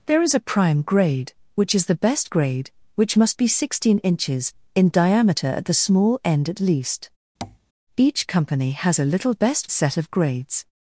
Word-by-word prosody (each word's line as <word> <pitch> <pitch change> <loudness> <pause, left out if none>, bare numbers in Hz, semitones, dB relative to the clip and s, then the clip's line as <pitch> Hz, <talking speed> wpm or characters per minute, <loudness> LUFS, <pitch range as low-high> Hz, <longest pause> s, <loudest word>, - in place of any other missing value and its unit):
There 310 +2 +3
is 330 -4 +3
a 265 - +2
prime 170 -11 +1
grade, 150 -7 0 0.2
which 205 -1 +1
is 190 -4 +2
the 180 -3 -1
best 235 +10 0
grade, 135 -6 -2 0.2
which 215 0 +1
must 220 0 +4
be 245 - +2
sixteen 230 -4 +1
inches 145 -9 -2 0.2
in 190 -1 +5
diameter 180 -2 +2
at - - -4
the 175 - -1
small 210 +8 +3
end 150 -2 0
at 185 +4 -6
least. 155 -10 -2 0.9
Each 270 +4 +2
company 145 -7 -2
has 165 +3 0
a 145 - 0
little 185 - -1
best 245 +9 0
set 155 0 0
of 160 0 -5
grades. 135 -8 -3
185 Hz, 175 wpm, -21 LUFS, 150-215 Hz, 0.9 s, in